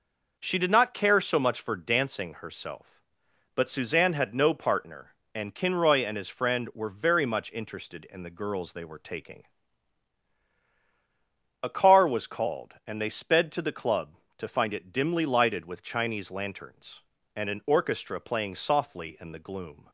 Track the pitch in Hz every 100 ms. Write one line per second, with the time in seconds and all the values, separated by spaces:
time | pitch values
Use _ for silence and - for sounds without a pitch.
0 | _ _ _ _ - 185 180 214 247 -
1 | 208 202 - 156 127 117 - 98 80 120
2 | 139 - 87 73 82 - 80 71 - _
3 | _ _ _ _ _ - 131 - 117 160
4 | 180 151 117 123 151 156 131 101 82 73
5 | 67 _ _ 110 104 - 185 180 165 139
6 | 107 107 92 - 123 123 117 113 110 98
7 | 160 170 131 107 - 117 107 92 - 85
8 | 78 92 87 85 104 98 85 87 82 78
9 | - 87 - - _ _ _ _ _ _
10 | _ _ _ _ _ _ _ _ _ _
11 | _ _ _ _ _ _ 127 - 190 190
12 | 170 117 - - 113 71 58 - - 107
13 | 107 - - 165 165 175 156 - 123 98
14 | 76 _ _ - 107 135 110 101 92 120
15 | 151 170 151 123 117 98 82 90 - 120
16 | 117 107 92 95 101 92 67 _ - -
17 | _ _ _ - 101 101 - 156 170 123
18 | - 90 - 117 101 90 - 147 - 87
19 | 82 80 85 80 80 95 85 73 -